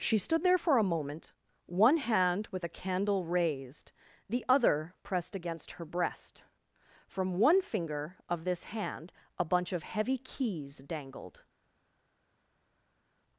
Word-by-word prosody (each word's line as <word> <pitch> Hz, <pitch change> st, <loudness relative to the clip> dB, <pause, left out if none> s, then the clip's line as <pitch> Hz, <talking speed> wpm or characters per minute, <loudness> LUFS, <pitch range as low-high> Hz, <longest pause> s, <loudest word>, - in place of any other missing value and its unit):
She 220 Hz, -, +4 dB
stood 325 Hz, -, +3 dB
there 365 Hz, +1 st, +5 dB
for 305 Hz, -8 st, +3 dB
a 195 Hz, -5 st, +2 dB
moment, 150 Hz, -1 st, -4 dB, 0.4 s
one 220 Hz, -, +5 dB
hand 210 Hz, -, +2 dB
with 185 Hz, -2 st, -5 dB
a 170 Hz, -, -5 dB
candle 190 Hz, +1 st, 0 dB
raised, 160 Hz, -6 st, -2 dB, 0.4 s
the 245 Hz, +4 st, -1 dB
other 185 Hz, -, +4 dB
pressed 180 Hz, +1 st, -2 dB
against 170 Hz, -4 st, -5 dB
her 170 Hz, -, -7 dB
breast; 175 Hz, +2 st, -3 dB, 0.6 s
from 185 Hz, -2 st, -2 dB
one 310 Hz, -, +6 dB
finger 165 Hz, -, -4 dB
of 170 Hz, -2 st, -2 dB
this 180 Hz, -1 st, -1 dB
hand 205 Hz, -5 st, -6 dB, 0.2 s
a 175 Hz, -, +1 dB
bunch 180 Hz, +2 st, +1 dB
of 175 Hz, -3 st, -2 dB
heavy 235 Hz, +5 st, -1 dB
keys 195 Hz, -, -4 dB
dangled. 135 Hz, -, -9 dB
180 Hz, 135 wpm, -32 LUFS, 165-215 Hz, 0.6 s, one